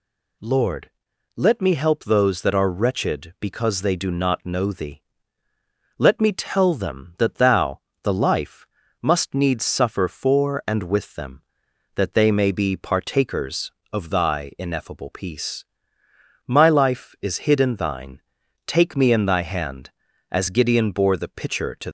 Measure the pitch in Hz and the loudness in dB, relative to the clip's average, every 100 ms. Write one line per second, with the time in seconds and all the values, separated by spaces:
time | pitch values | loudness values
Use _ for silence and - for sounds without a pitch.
0 | _ _ _ _ 110 131 110 73 - _ | _ _ _ _ -2 0 0 -4 -10 _
1 | _ _ _ - 160 240 190 147 156 151 | _ _ _ -2 0 2 0 0 0 -2
2 | 110 107 101 90 101 98 98 90 120 - | 2 4 4 2 0 2 0 0 -2 -2
3 | 92 73 80 _ 104 - 117 92 98 92 | -4 -4 -8 _ -8 -2 -2 0 -2 -2
4 | 92 87 92 90 90 90 101 95 73 69 | -2 -2 0 -2 -4 -4 -4 -4 -10 -12
5 | _ _ _ _ _ _ _ _ _ - | _ _ _ _ _ _ _ _ _ 2
6 | 139 - 220 190 - 196 185 143 90 67 | 2 4 0 0 -4 2 2 2 -4 -6
7 | 85 85 113 - 127 107 71 69 _ _ | -16 -2 -2 4 4 4 2 -6 _ _
8 | 104 95 147 123 71 - _ _ _ _ | -2 0 2 0 -4 -14 _ _ _ _
9 | 127 170 - 135 139 123 - - 123 - | 0 0 0 0 0 0 -4 -2 -2 0
10 | 90 - 131 139 143 139 - 107 90 101 | -2 0 0 2 0 -4 -2 -4 0 -2
11 | - - 69 67 _ _ _ _ _ - | -2 -12 -12 -14 _ _ _ _ _ -4
12 | 95 110 110 104 101 92 98 92 - 95 | 0 4 4 4 0 0 -2 -2 -2 -4
13 | - 139 131 85 67 - - _ _ 107 | 0 -2 0 -4 -6 -8 -12 _ _ -8
14 | 82 92 82 73 71 - 90 80 - 76 | -4 0 0 -2 -6 -10 -6 -6 -8 -14
15 | 71 - 92 78 - - - _ _ _ | -14 -10 -12 -10 -12 -12 -18 _ _ _
16 | _ _ _ _ - 131 160 151 135 127 | _ _ _ _ 0 4 6 6 2 -2
17 | - _ 101 - - 143 131 107 82 65 | -10 _ -8 -4 0 2 2 0 -4 -6
18 | 67 65 _ _ _ _ - 165 175 139 | -12 -18 _ _ _ _ -2 0 2 2
19 | 131 113 98 90 80 90 76 67 - _ | 2 4 2 0 -2 -6 -6 -8 -18 _
20 | _ _ _ 90 92 95 117 117 110 95 | _ _ _ -4 0 0 2 2 0 0
21 | 98 92 85 - 143 - 71 62 113 | 0 0 -4 -8 -10 -6 -6 -6 -12